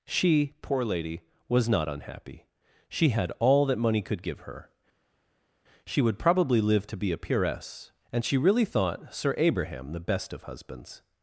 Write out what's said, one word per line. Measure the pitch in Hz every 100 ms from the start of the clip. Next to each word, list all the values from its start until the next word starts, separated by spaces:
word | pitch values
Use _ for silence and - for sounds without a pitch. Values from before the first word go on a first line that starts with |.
She, | - - 180 156 143 _
poor | - 135
lady, | 120 90 80 82 _ _ _
was | 123 113
not | 98 78
unhappy; | 73 76 73 - - _ _ _ _ _
she | - 156
had | 110 90 -
all | 123 143 139
that | 117
money | 117 110
could | - 98
give | 87 71
her, | - - - _ _ _ _ _ _ _ _ _ _ _ -
she | -
would | 117 104
probably | 165 180 147 120
live | 107 107 -
to | 92
be | 95
a | 82
peeress, | - 120 90 65 - - - _ _
and | 120 -
she | 135
really | 156 226 220
thought | 110 92 - 147
Sir | - 143 -
Abraham | 165 95 78 67 67
the | 85
best | 87 95 -
of | 71
husbands. | - 65 - 64 - - _ _